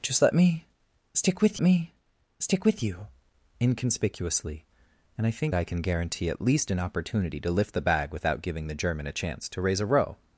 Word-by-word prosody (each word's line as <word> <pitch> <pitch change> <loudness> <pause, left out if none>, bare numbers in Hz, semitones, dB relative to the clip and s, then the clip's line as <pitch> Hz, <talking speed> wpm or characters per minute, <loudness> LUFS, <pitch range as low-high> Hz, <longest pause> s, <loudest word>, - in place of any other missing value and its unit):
Just 135 -1 +2
let - - +7
me 170 -1 +4 0.5
stick 190 0 +2
with 210 -1 +4
me 175 -1 +4 0.5
stick 195 +1 +1
with 215 - +3
you, 100 0 -5 0.5
inconspicuously, 105 -10 0 0.5
and 110 - -1
I 115 - +3
think 155 +4 -2
I 85 -1 +1
can 85 0 -5
guarantee 85 0 -2
at - - -5
least 130 +3 +2
an 90 - 0
opportunity 85 -3 -3
to 85 - -2
lift 100 +4 0
the - - -1
bag - - +1
without - - -2
giving 80 -3 -6
the 75 - -6
German 75 -2 -3
a 70 - -6
chance - - -5
to 90 - -6
raise 95 +1 +1
a 105 - -1
row." - - +2
100 Hz, 195 wpm, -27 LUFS, 85-145 Hz, 0.5 s, let